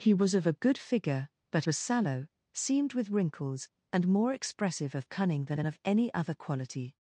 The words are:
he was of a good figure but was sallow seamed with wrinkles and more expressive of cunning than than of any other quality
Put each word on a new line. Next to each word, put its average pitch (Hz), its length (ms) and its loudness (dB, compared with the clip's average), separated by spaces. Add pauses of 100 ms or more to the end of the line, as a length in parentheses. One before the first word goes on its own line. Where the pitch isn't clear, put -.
he 208 140 6
was 190 180 2
of 180 140 2
a 165 60 4
good 262 260 2
figure 143 500 -2 (220)
but 160 140 0
was 156 120 0
sallow 156 520 -2 (240)
seamed 277 400 0
with 233 180 -2
wrinkles 147 580 -2 (240)
and 180 140 2
more 214 260 4
expressive 165 600 -4
of 135 140 -6
cunning 160 380 0
than 147 120 -2
than 156 120 -2
of 151 180 -4
any 220 300 2
other 175 220 -2
quality 131 580 -6 (200)